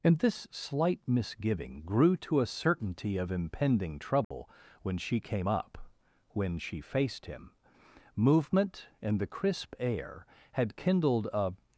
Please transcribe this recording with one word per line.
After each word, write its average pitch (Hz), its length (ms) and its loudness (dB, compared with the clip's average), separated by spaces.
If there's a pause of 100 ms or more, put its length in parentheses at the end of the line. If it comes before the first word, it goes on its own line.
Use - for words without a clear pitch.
And 170 160 6
this - 320 0
slight 165 540 0
misgiving 98 800 0
grew 139 320 4
to - 220 0
a 117 80 2
certainty 104 680 -2
of 92 140 -2
impending 90 680 0
trouble 104 500 -2 (320)
when 92 160 -2
she 117 220 -2
came 101 300 -2
up, - 420 -4 (400)
when 92 280 -2
she - 220 -8
faced 135 460 -4
him. - 280 -14 (640)
Movement 160 720 2 (140)
and 104 180 0
the 98 80 0
crisp - 500 -4
air 120 480 -4 (280)
had 117 240 -2
kindled 147 560 2
a 98 200 0 (240)